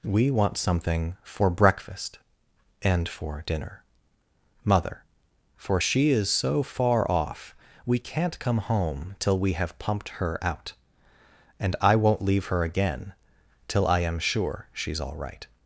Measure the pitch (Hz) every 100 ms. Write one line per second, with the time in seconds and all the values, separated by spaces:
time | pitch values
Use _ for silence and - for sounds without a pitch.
0 | 117 101 135 123 101 - - 85 - 82
1 | 82 90 - - 98 90 101 - - 95
2 | - - _ _ _ _ _ _ 98 87
3 | 82 - 80 76 - 80 - - _ _
4 | _ _ _ _ _ _ 101 95 - -
5 | _ _ _ _ _ _ - 92 - 131
6 | 151 120 95 - 131 147 131 - 123 117
7 | - 87 73 - - - - - - 123
8 | - - 170 - 123 117 - 110 85 71
9 | 85 98 101 95 95 82 87 - - 104
10 | - - 87 82 90 87 - - _ _
11 | _ _ _ _ _ _ 95 95 98 110
12 | 107 107 98 98 - 90 85 90 98 64
13 | 98 - _ _ _ _ - 101 80 90
14 | 85 85 - 113 85 - - - - 78
15 | 69 73 69 - - _